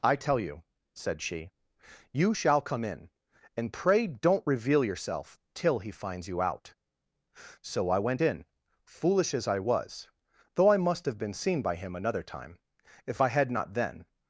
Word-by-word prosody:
I 140 - +6
tell 140 -1 +1
you, 85 -6 -7 0.3
said - - -5
she, 80 -1 -6 0.6
you 180 - +3
shall 145 -9 +4
come 115 -3 -4
in; 105 - -8 0.5
and 115 0 -4
pray 200 +5 +4
don't 170 - +2
reveal 140 +1 +3
yourself 100 - -6
till - - +2
he - - -9
finds 90 -2 -9
you 90 -1 -4
out. 90 - -2 0.9
So 90 - -2
I 95 - +4
went 125 +8 0
in, 160 -2 +1 0.4
foolish 180 +1 +1
as 115 - -2
I 100 -1 +1
was; 95 - -2 0.5
though 190 +4 +8
I 205 - +8
must 175 -2 0
have 130 -7 -2
been 105 -1 -5
seen 175 - -1
by 85 - -1
him 90 0 -9
another 115 +6 -2
time, - - -13 0.5
if - - -2
I 130 - +5
had 140 -1 +2
not 125 -5 -3
then. 120 -1 -3
125 Hz, 175 wpm, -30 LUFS, 100-165 Hz, 0.9 s, though